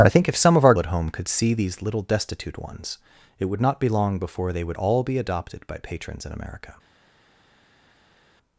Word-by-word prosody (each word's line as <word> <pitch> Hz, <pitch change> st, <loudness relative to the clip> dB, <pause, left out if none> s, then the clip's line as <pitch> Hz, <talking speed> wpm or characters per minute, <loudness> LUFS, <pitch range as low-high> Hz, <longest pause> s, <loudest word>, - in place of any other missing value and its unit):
I -, -, +8 dB
think 170 Hz, +2 st, +4 dB
if -, -, -1 dB
some 170 Hz, -1 st, +7 dB
of 155 Hz, -, +3 dB
our 130 Hz, -2 st, +10 dB
at 85 Hz, -, -2 dB
home 85 Hz, -2 st, -3 dB
could 90 Hz, +2 st, -10 dB
see 115 Hz, 0 st, +3 dB
these 95 Hz, -5 st, -4 dB
little 110 Hz, 0 st, -4 dB
destitute 105 Hz, +1 st, -4 dB
ones -, -, -11 dB, 0.4 s
it 95 Hz, -, -2 dB
would 100 Hz, +4 st, -5 dB
not 135 Hz, +2 st, +1 dB
be 130 Hz, -, +1 dB
long 105 Hz, -4 st, -1 dB
before 90 Hz, 0 st, -6 dB
they 85 Hz, -1 st, -6 dB
would 85 Hz, -, -8 dB
all 115 Hz, +6 st, 0 dB
be 130 Hz, +1 st, -4 dB
adopted 90 Hz, -8 st, -7 dB
by -, -, -10 dB
patrons -, -, -12 dB
in -, -, -12 dB
America. -, -, -14 dB
105 Hz, 205 wpm, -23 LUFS, 90-125 Hz, 0.4 s, our